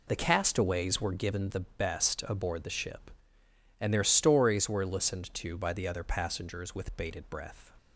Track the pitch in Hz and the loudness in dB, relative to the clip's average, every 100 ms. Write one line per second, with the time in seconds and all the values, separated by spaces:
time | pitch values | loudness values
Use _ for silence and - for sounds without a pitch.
0 | - 107 - 180 202 - 95 90 92 - | -4 -2 4 4 4 2 2 2 0 -2
1 | 104 95 104 98 98 95 92 - 98 85 | -2 0 -2 0 -2 -4 -6 -2 -2 0
2 | - - - 101 90 82 76 - - 80 | -2 -2 -4 -2 -2 -4 -4 -6 -6 -10
3 | - - _ _ _ _ _ _ 107 107 | -16 -20 _ _ _ _ _ _ 2 4
4 | 98 - 156 147 120 104 - 104 95 92 | 6 6 8 6 6 4 0 0 -2 0
5 | - 95 90 - 85 85 87 87 90 87 | -2 -2 -8 -8 -6 -4 -4 -2 -4 -4
6 | 82 - 87 - 85 87 87 95 - - | -2 -2 -2 -4 -8 -8 -8 -6 -6 -4
7 | 85 - - 78 73 - - - _ | -6 -6 -10 -10 -10 -14 -20 -20 _